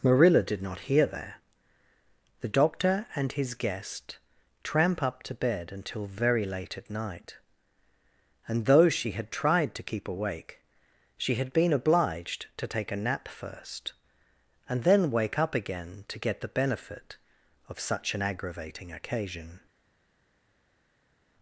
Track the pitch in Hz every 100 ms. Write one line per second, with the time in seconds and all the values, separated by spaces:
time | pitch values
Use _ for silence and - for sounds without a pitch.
0 | 131 127 175 147 95 101 95 90 - 143
1 | 147 - - - _ _ _ _ _ _
2 | _ _ _ _ 110 135 156 - 185 190
3 | 220 - 135 143 131 120 110 95 - -
4 | - - _ _ _ _ - 156 175 180
5 | 131 - - 120 123 101 87 98 - 113
6 | 101 98 120 120 98 92 92 - - 107
7 | 110 87 - - _ _ _ _ _ _
8 | _ _ _ _ - 117 110 143 175 -
9 | 117 98 107 - 147 175 135 - - 107
10 | - 92 104 82 - - _ _ _ _
11 | _ _ - 117 131 170 170 143 151 170
12 | 131 82 85 - - - 120 110 101 101
13 | 110 139 - - 95 - - - - _
14 | _ _ _ _ _ _ - 123 135 202
15 | 165 113 110 - 160 123 101 90 85 98
16 | - 113 117 101 - - 135 110 - -
17 | _ - _ _ _ _ _ - - 104
18 | - 104 98 92 90 87 80 - 90 80
19 | - 120 101 90 80 87 _ _ _ _
20 | _ _ _ _ _ _ _ _ _ _
21 | _ _ _ _